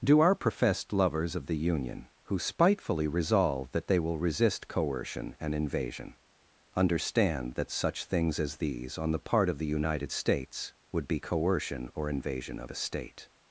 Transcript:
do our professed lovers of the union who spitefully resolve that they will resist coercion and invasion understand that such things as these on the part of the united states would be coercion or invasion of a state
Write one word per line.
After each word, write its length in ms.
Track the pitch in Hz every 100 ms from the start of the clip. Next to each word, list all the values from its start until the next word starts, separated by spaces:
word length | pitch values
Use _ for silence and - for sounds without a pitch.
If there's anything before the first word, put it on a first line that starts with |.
do 160 | 110 151
our 140 | 165
professed 580 | 196 117 - 113 92 -
lovers 440 | 98 92 78 82
of 100 | 87
the 120 | 71 80
union 520 | 85 80 62 50 - _
who 160 | - 95
spitefully 680 | - - 175 202 - 82 78
resolve 640 | 82 80 107 85 67 65
that 140 | 85
they 140 | - 92
will 180 | 80 80
resist 500 | 87 76 113 - -
coercion 680 | 92 78 65 57 - 58 62
and 140 | 78
invasion 640 | 76 76 76 62 - 50 - _ _ _ _ _
understand 800 | - 92 85 - - 98 73 62
that 160 | - 71
such 360 | - 82 -
things 340 | - 87 82 78
as 180 | 73 -
these 400 | 78 62 64 80
on 140 | 80
the 80 | 80
part 280 | - 113 92
of 120 | 73
the 120 | 76
united 400 | 76 78 78 71
states 640 | - - 78 64 - - _ _
would 120 | 82
be 140 | 69 78
coercion 720 | - 82 85 87 - 65 62 -
or 120 | 73
invasion 520 | 71 71 65 65 57
of 100 | 60
a 60 |
state 540 | - - 76 60 - - _ _